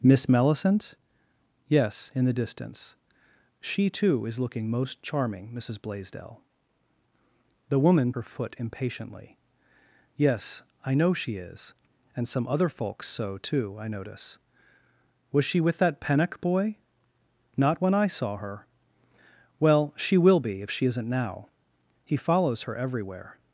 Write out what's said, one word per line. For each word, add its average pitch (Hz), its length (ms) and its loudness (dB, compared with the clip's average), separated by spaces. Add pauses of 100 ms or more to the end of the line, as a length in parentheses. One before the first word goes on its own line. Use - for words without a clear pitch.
"Miss 131 220 8
Mellicent? 147 680 2 (720)
Yes, 131 480 0
in 127 100 2
the 127 80 2
distance. 113 640 -8 (640)
She, - 300 0
too 151 360 2
is 113 140 -4
looking 117 300 -2
most 127 340 -4
charming, 113 500 -4
Missus 117 240 -8
Blaisdell." 101 640 -12 (1300)
The 139 100 2
woman 143 320 4
her 120 120 -8
foot - 360 -10
impatiently. - 800 -8 (800)
"Yes, 135 460 0 (220)
I 135 80 -2
know 165 220 2
she 110 220 -6
is, 87 360 -14 (420)
and 120 140 -4
some 120 180 -2
other 147 220 0
folks - 400 -6
so, 98 300 -6
too, 107 400 -2
I 110 100 -6
notice. 101 480 -10 (960)
Was 143 140 2
she 180 140 2
with 165 180 0
that 170 220 0
Pennock 147 420 0
boy?" 185 340 -2 (800)
"Not 139 240 2
when 185 140 2
I 208 120 2
saw 104 300 -4
her." 101 300 -10 (920)
"Well, 151 380 4
she - 220 2
will 175 220 8
be, 101 200 -4
if 101 100 -8
she - 140 0
isn't 117 240 0
now. 110 400 -4 (560)
He 151 120 0
follows 165 480 0
her 113 120 -8
everywhere." 107 600 -6 (140)